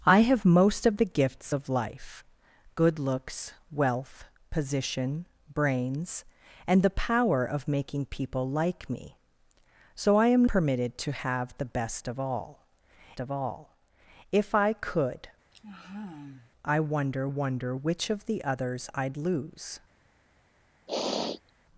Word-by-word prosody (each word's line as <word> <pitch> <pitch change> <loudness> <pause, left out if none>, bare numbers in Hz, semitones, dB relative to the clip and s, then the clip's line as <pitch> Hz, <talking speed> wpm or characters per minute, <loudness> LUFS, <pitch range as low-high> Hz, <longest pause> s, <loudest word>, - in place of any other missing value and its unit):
"I 185 +3 +10
have 235 -2 +4
most 185 +6 +7
of 215 -3 +3
the 230 - +5
gifts 140 - -1
of 140 -2 -3
life, 125 -5 -4 0.5
good 165 -1 +4
looks, 135 -2 -4 0.2
wealth, 135 -4 -1 0.2
position, 140 0 -2 0.3
brains, 140 +3 -1 0.5
and 185 +1 +7
the 195 - +6
power 230 - +2
of 145 +1 -4
making 140 -1 -2
people 130 -1 -4
like 160 +4 -2
me. 125 - -8 0.8
So 205 0 +4
I 220 +2 +7
am 245 0 +7
permitted 130 - +1
to 150 - -3
have 125 -2 -3
the 140 - -4
best 115 -2 -5
of 125 +2 -5
all 130 -4 -6 0.5
of 130 +2 -6
all. 130 -4 -6 0.6
If 205 +2 +2
I 210 +1 +5
could, 160 - -3 1.4
I 150 +1 +2
wonder 140 -3 -1
wonder 130 -3 -3
which 165 +9 -2
of 210 0 -3
the 220 -4 -3
others 130 -2 -3
I'd 135 0 -3
lose. 160 -2 -4
140 Hz, 125 wpm, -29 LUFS, 130-180 Hz, 1.4 s, I